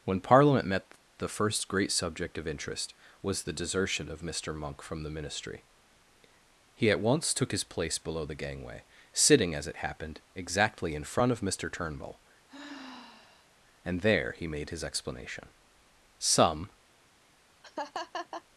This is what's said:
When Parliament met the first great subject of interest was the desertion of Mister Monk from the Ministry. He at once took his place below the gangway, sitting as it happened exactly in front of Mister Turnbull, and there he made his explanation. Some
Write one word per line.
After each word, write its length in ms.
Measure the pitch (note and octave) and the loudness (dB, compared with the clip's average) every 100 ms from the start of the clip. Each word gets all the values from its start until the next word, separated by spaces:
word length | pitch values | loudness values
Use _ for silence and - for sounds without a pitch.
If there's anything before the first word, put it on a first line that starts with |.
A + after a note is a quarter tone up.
When 160 | - F#2+ | 0 -2
Parliament 460 | - B2+ D3 B2+ | 8 10 10 6
met 300 | F2+ F#2+ - - _ - | 2 -2 -2 -20 _ -8
the 80 | F2+ | -8
first 400 | - G#2+ - - | 0 0 0 0
great 240 | F#2+ G2 | 0 2
subject 480 | - F2 D#2 E2 - | 0 -2 -4 -6 -6
of 80 | D#2+ | -6
interest 480 | C#2+ - - - - - - | -6 -6 -6 -8 -10 -20 -6
was 220 | G2 F2+ | -4 -2
the 100 | - | -4
desertion 560 | E2 E2+ F#2 F#2+ - C#2+ | -4 -2 0 0 -2 -4
of 140 | D#2 | -8
Mister 280 | E2 - - | -6 -6 -6
Monk 300 | D#2 D2 C#2+ | -6 -8 -10
from 220 | - D#2+ | -10 -8
the 80 | D2+ | -6
Ministry. 520 | D#2 D2 - - - _ _ _ _ _ _ - _ _ _ _ | -6 -8 -8 -10 -12 _ _ _ _ _ _ -20 _ _ _ _
He 160 | - A2+ | 0 2
at 100 | E2+ | 4
once 360 | G#2+ D3+ - | 4 2 2
took 160 | - C3 | 0 -2
his 120 | G2+ | -2
place 360 | - - E2 - | -4 -4 -2 -4
below 260 | - E2 | -4 -6
the 100 | D#2 | -6
gangway, 480 | D3+ C#2 C#2 A#2+ A2+ - - - | -6 -8 -8 -12 -14 -18 -20 -8
sitting 400 | - - C#3+ F2+ | 2 8 8 6
as 140 | D2 D#2 | 0 -6
it 100 | - | -6
happened 440 | C#2+ - D#2 D#2 _ | -6 -6 -10 -10 _
exactly 600 | - E2 E2+ G#2+ - E2+ | -12 -4 2 2 2 -4
in 80 | D2+ | -4
front 280 | D2 - B2 | -2 2 2
of 120 | A#2+ | 2
Mister 260 | G2 - E2 | -2 -2 -6
Turnbull, 500 | - E2 D2 - - _ - _ C#4 C#4+ C#4 C4 B3 A#3+ - - - _ _ _ _ | -6 -6 -6 -12 -14 _ -20 _ -18 -16 -14 -14 -16 -18 -20 -20 -20 _ _ _ _
and 160 | F2+ F2+ | -4 0
there 320 | G#2+ F#2+ A#1+ | 4 4 2
he 140 | - E2+ | -6 -8
made 220 | D2+ D2 | -6 -8
his 140 | D#2+ | -8
explanation. 680 | D#2 - - A#1+ A1+ - - - _ _ _ _ _ _ | -6 -6 -8 -10 -12 -14 -14 -20 _ _ _ _ _ _
Some 540 | - - G2 D#2 - - _ _ _ _ _ _ _ _ - - D4 F4 - - E4+ F4 _ | 2 6 6 4 -8 -14 _ _ _ _ _ _ _ _ -14 -10 -8 -8 -8 -10 -10 -12 _